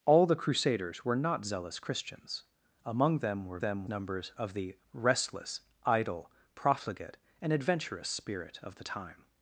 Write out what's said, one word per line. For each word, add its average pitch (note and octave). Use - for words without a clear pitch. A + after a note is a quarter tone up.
All D#3+
the E3
Crusaders A2
were A#2+
not C#3
zealous F#2
Christians. -
Among C3
them G2+
were F2+
them G2
numbers G2
of G#2+
the F#2+
restless, A#2+
idle, A2
profligate, -
and D#3+
adventurous D3
spirit F2+
of F#2+
the -
time. F#2